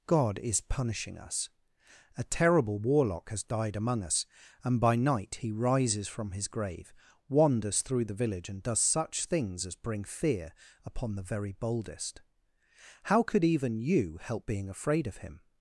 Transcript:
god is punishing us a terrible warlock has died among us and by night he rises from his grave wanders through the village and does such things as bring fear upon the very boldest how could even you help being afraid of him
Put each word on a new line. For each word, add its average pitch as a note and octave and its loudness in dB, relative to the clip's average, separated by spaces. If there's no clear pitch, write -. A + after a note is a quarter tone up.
god B2 4
is A2+ -2
punishing A2 -4
us - -6
a A#2+ -4
terrible D3+ 4
warlock A2+ 2
has G#2+ -6
died A2 -4
among A2 -2
us - -2
and B2 2
by A#2 6
night A#2+ 0
he A2+ -6
rises A2+ 0
from G#2 -8
his G2+ -6
grave G2 -8
wanders C3 4
through B2 0
the G#2+ -8
village G2 -2
and F#2+ -8
does A#2 0
such - 0
things G2+ -2
as F2+ -10
bring G#2+ -4
fear G2+ -2
upon A2 -4
the G2 -6
very G#2 -4
boldest - -4
how A3 4
could G3 4
even C3 2
you A#2 2
help - -6
being G2 -2
afraid D3+ 0
of F#2+ -8
him D2 -14